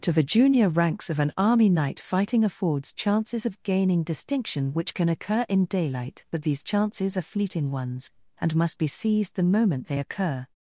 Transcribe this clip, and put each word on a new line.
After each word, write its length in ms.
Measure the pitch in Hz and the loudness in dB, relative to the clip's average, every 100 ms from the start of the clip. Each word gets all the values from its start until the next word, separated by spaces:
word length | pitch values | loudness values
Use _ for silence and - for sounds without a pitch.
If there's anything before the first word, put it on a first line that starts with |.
To 100 | - | 2
the 120 | 160 | 2
junior 440 | 143 220 269 262 202 | 2 4 6 6 4
ranks 440 | 160 170 - - | 2 0 -2 -4
of 80 | 147 | 0
an 120 | 147 - | 0 2
Army 320 | 202 233 214 | 2 4 4
night 300 | 170 143 - | 4 2 -4
fighting 440 | - 185 202 233 | -2 -2 0 2
affords 480 | 214 - 180 143 - | 0 0 -2 -2 -4
chances 540 | - 208 214 214 233 | -4 0 0 -2 -4
of 160 | 220 185 | -4 -6
gaining 380 | - 190 190 175 | -2 0 2 2
distinction 720 | 160 156 - 277 233 147 135 | 0 -4 -2 -4 -2 -2 -2
which 200 | 151 160 | -2 -4
can 160 | - 170 | 0 0
occur 360 | 165 - 220 - | 0 -2 -2 0
in 180 | 196 | 0
daylight, 600 | 185 190 156 127 123 - _ | 2 0 -2 -2 -6 -10 _
but 100 | 160 | -4
these 220 | 151 143 | -2 -2
chances 560 | - 208 214 - 190 190 | -2 0 -2 -2 -2 -2
are 40 | |
fleeting 480 | - 208 202 170 139 | -4 -4 -2 -2 -2
ones, 400 | 135 127 127 - _ - _ | -2 -6 -8 -10 _ -20 _
and 160 | 170 156 | -2 0
must 220 | 165 - | 0 -2
be 100 | 151 | -2
seized 480 | - 220 214 202 - | -2 0 0 -2 0
the 80 | |
moment 440 | 175 202 226 131 - | 2 2 2 0 -4
they 120 | 143 | -6
occur. 500 | - - 180 131 127 _ | -4 -4 -2 -4 -8 _